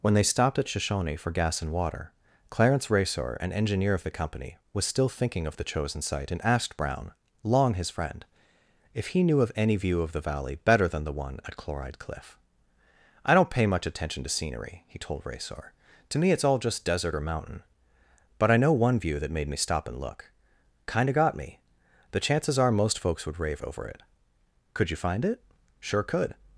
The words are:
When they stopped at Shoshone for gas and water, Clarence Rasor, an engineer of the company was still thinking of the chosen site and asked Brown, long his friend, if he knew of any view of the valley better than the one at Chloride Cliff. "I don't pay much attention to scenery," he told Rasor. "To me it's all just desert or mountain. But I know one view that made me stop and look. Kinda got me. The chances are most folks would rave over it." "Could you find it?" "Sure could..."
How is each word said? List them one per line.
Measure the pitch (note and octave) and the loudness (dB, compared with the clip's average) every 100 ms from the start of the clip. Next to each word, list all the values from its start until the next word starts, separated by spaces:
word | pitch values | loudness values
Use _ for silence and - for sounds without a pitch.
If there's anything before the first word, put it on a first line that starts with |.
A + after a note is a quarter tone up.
When | G2+ | 6
they | G#2 | 4
stopped | G#2 - B2+ - | 4 4 2 2
at | - | -2
Shoshone | G2+ - G2+ E2+ | -4 -2 -2 -2
for | D2+ F2 | -4 -4
gas | E2+ D#2+ - | 0 0 -2
and | D#2+ | -4
water, | E2+ E2+ - - _ _ _ _ | -2 -2 -4 -14 _ _ _ _
Clarence | - A#2 C#3 - | 2 4 4 2
Rasor, | G#2 F#2+ - A#1+ A#1 | 2 2 -2 -6 -4
an | F2+ | -4
engineer | F#2 G#2+ G2 G2+ | -2 0 2 2
of | F#2+ | 0
the | - | -4
company | - D#2+ - B1+ - _ | -6 -6 -6 -12 -14 _
was | G2+ | -4
still | - - C3 | -2 0 0
thinking | - B2 F2+ | 0 -2 -2
of | D#2 - | -6 -6
the | |
chosen | - D#2+ C#2+ - | -6 -4 -4 -6
site | - C#2+ C#2+ | -6 -6 -4
and | E2+ | -2
asked | A2+ A#2+ - | 2 2 0
Brown, | - C#2+ C2 - _ _ _ | -4 -4 -4 -10 _ _ _
long | G#2+ C3 C3 | 0 2 2
his | F#2 E2 | 0 -4
friend, | - E2 - - _ _ _ _ _ _ | -6 -6 -8 -18 _ _ _ _ _ _
if | A#2+ - | -10 -2
he | F#3 | 2
knew | F3+ D3 | 4 4
of | A2+ | 2
any | - G#2+ | 2 2
view | G#2 F#2+ F2 | 2 2 0
of | D#2+ | 0
the | D#2+ | -4
valley | D2 C#2+ C2+ C#2+ | -4 -4 -6 -2
better | - A2+ F2 | 4 4 4
than | D#2 | 0
the | D2+ | -6
one | C#2+ C#2 C2 | -6 -8 -10
at | - | -12
Chloride | - - C#2+ C2+ - | -12 -8 -8 -8 -12
Cliff. | - - - - _ _ _ _ _ _ _ _ | -14 -14 -16 -20 _ _ _ _ _ _ _ _
"I | - | 4
don't | F3 F3+ | 6 6
pay | B2+ G#2+ | 2 2
much | F#2 | 2
attention | E2 - D#2 - | -2 -6 -6 -6
to | C2+ | -6
scenery," | - D#2+ A#1+ - - _ | -6 -4 -8 -10 -14 _
he | - | -14
told | - C#2+ | -8 -8
Rasor. | - A#1 - - - _ _ - _ | -8 -12 -12 -12 -16 _ _ -20 _
"To | C#3+ | 0
me | F3+ | 2
it's | D#3+ | 4
all | C#3+ C3 | 4 2
just | A#2 - | 0 -4
desert | - F2 E2+ | -2 0 0
or | D2+ | -2
mountain. | D#2 D#2+ E2 E2+ _ _ _ _ _ _ _ _ | -4 -6 -8 -16 _ _ _ _ _ _ _ _
But | G#2+ | 6
I | A#2 | 6
know | C#3+ | 6
one | C#3+ A#2 B2 | 4 4 4
view | E2 C#2+ | 0 -2
that | D2 | -2
made | D#2 C#2+ | -2 -2
me | C#2+ | -4
stop | - D#2+ - | -2 -2 -2
and | B1 | -8
look. | C2+ - - _ _ _ _ _ - | -10 -12 -20 _ _ _ _ _ -4
Kinda | A2 C3 | 0 2
got | C#3 D#3 | 2 2
me. | - C#2 - _ _ _ _ _ | 0 -12 -14 _ _ _ _ _
The | G2 | -4
chances | - D3 - C3+ | 2 0 2 4
are | B2+ | 4
most | G#2 G#2+ - | 4 2 2
folks | F2+ E2 - | -2 -2 -6
would | D#2 | -4
rave | D#2 C#2+ | -4 -4
over | B1 - | -8 -8
it." | - - _ _ _ _ _ _ _ | -10 -12 _ _ _ _ _ _ _
"Could | - F2+ | -2 -2
you | E2 | 0
find | F2 F#2+ | -2 0
it?" | F3 A#3+ _ _ _ _ | -2 -4 _ _ _ _
"Sure | - G#2 | -2 -2
could..." | - F3 - - - | 0 -2 -2 -6 -20